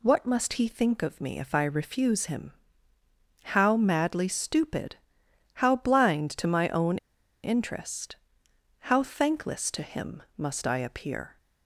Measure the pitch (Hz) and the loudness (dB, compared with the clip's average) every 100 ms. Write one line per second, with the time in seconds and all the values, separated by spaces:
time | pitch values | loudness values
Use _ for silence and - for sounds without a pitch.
0 | 220 302 247 247 - - 226 - 233 233 | 4 4 2 -2 -2 -2 -2 2 0 2
1 | 151 - 135 76 - 151 147 151 151 - | -2 -4 -8 -6 -2 0 2 -2 -4 -2
2 | 254 214 - 143 - _ _ _ _ _ | 0 0 -2 -6 -10 _ _ _ _ _
3 | _ _ _ _ - 202 202 226 208 160 | _ _ _ _ -2 2 4 4 4 4
4 | 170 175 185 - - 311 320 - - - | 0 0 -2 -4 0 0 2 -4 -6 -14
5 | _ _ _ _ _ - 254 254 247 262 | _ _ _ _ _ 0 2 2 4 4
6 | 240 151 151 - 175 170 170 165 170 180 | 4 2 -2 -2 0 2 2 0 0 -2
7 | _ _ _ _ - 240 220 - - - | _ _ _ _ -2 -2 -2 -10 -10 -12
8 | - - _ _ _ _ _ _ - 262 | -12 -16 _ _ _ _ _ _ 0 0
9 | 262 - 294 311 - - - - - - | 0 -2 0 0 -4 -6 -6 -6 -8 -8
10 | - - - - 151 - 131 127 123 - | -8 -12 -16 -8 -6 -4 -4 -4 -6 -8
11 | 147 117 - _ _ _ | -8 -8 -10 _ _ _